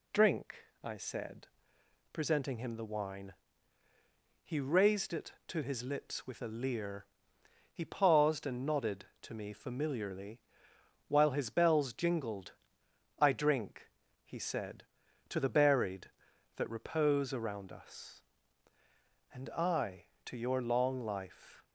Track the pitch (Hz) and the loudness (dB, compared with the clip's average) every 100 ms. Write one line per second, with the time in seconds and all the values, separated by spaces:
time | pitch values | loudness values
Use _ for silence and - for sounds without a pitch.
0 | _ - 214 113 - - - _ 113 107 | _ 4 4 4 -6 -20 -20 _ -10 -8
1 | - 110 104 110 - _ _ _ _ _ | -6 -6 -6 -12 -20 _ _ _ _ _
2 | _ - 151 151 139 117 123 113 110 107 | _ -6 0 0 0 -4 -4 -6 -4 -4
3 | 98 98 98 - _ _ _ _ _ _ | -4 -6 -12 -16 _ _ _ _ _ _
4 | _ _ _ _ _ 156 135 175 208 208 | _ _ _ _ _ -4 2 6 6 4
5 | - 165 - - - 170 135 120 123 139 | -2 -6 -8 -18 -6 -4 -4 -4 -4 -6
6 | - - - 120 117 113 131 117 101 101 | -6 -12 -10 -8 -6 -4 -2 -2 -4 -8
7 | - _ _ _ _ _ _ - 170 - | -12 _ _ _ _ _ _ -10 -8 2
8 | 190 156 147 156 143 123 139 151 120 98 | 6 8 6 2 -4 -2 0 0 0 -4
9 | - _ - 113 104 104 143 123 151 127 | -10 _ -12 -8 -8 -8 -8 -4 -2 -2
10 | 101 92 101 113 _ _ _ _ _ _ | -4 -6 -10 -12 _ _ _ _ _ _
11 | _ 143 151 135 117 - 170 156 135 - | _ 4 4 2 -2 2 4 4 0 -2
12 | 170 170 123 101 90 - _ _ _ _ | 0 0 -2 -6 -10 -20 _ _ _ _
13 | _ - 143 135 151 135 104 - - _ | _ 4 4 4 2 2 -2 -12 -20 _
14 | _ _ _ 120 - 120 95 - - _ | _ _ _ -10 -6 -6 -6 -10 -18 _
15 | _ _ _ 160 131 147 147 135 101 92 | _ _ _ -2 2 6 6 6 2 -4
16 | - _ _ _ _ - - 113 - 160 | -12 _ _ _ _ -6 -4 -4 -4 2
17 | 151 143 135 127 113 101 98 104 - - | 2 2 0 -4 -4 -6 -10 -14 -16 -18
18 | - - _ _ _ _ _ _ _ _ | -18 -20 _ _ _ _ _ _ _ _
19 | _ _ _ 127 131 - 175 165 110 92 | _ _ _ -10 -8 -2 0 2 -2 -6
20 | - _ - 120 120 131 120 120 127 131 | -20 _ -12 -6 -2 0 2 2 2 0
21 | 110 101 95 - - - _ | -2 -4 -6 -16 -20 -20 _